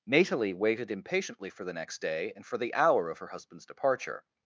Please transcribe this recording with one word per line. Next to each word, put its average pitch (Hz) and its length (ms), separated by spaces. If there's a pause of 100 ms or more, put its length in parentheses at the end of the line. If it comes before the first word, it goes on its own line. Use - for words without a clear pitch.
Nathalie 135 480
waited 110 380
impatiently 101 580
for 98 140
the 90 100
next 80 280
day, 87 340
and 101 100
for 127 120
the 117 160
hour 127 360
of 78 100
her 90 80
husband's 87 380
departure. - 600 (200)